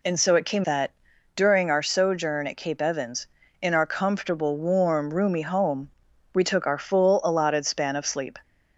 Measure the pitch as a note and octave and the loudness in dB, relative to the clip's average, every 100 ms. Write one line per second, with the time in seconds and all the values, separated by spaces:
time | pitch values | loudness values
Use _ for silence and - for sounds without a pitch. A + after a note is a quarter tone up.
0 | F3+ F3 G#3 E3+ E3+ G#3 F3 C#3+ C3+ _ | -2 0 4 4 2 -2 0 0 -2 _
1 | _ _ _ - G3 G3 F3 D3 D3 F#3 | _ _ _ 0 4 4 2 0 0 0
2 | F#3+ F#3 E3 D3 C#3+ - E3+ D3+ D3+ D#3+ | 2 0 -2 -2 -6 -8 -8 -2 -2 -2
3 | A#2+ B2 - _ _ _ F3+ E3 D#3 - | -6 -10 -14 _ _ _ 0 0 0 0
4 | G3 G3+ - D#3+ D3+ D3 E3 F#3+ F3+ D#3 | -2 -2 -4 -2 -2 -2 0 2 2 0
5 | D3 E3 G3+ F3 D#3 F#3 F#3 C#3 C#3+ _ | -2 -2 0 -2 -2 -2 0 -2 -8 _
6 | _ _ _ F#3 F#3 F#3+ - C#3+ - F#3+ | _ _ _ -2 0 0 0 -4 0 4
7 | F#3 G3+ E3+ E3 D3+ D3+ C#3+ - C#3+ C#3+ | 4 4 2 2 2 0 -2 -4 -2 -2
8 | - C#3+ C3 - _ _ _ | -4 -6 -8 -14 _ _ _